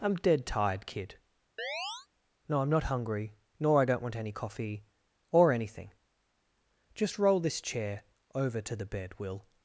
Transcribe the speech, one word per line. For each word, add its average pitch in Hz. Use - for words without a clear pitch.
"I'm 202
dead 160
tired, 101
kid. -
No, 147
I'm 135
not 151
hungry, 110
nor 151
I 131
don't 123
want 117
any 110
coffee, 104
or 165
anything. 104
Just 208
roll 196
this 165
chair 101
over 131
to 117
the 104
bed, 95
will 98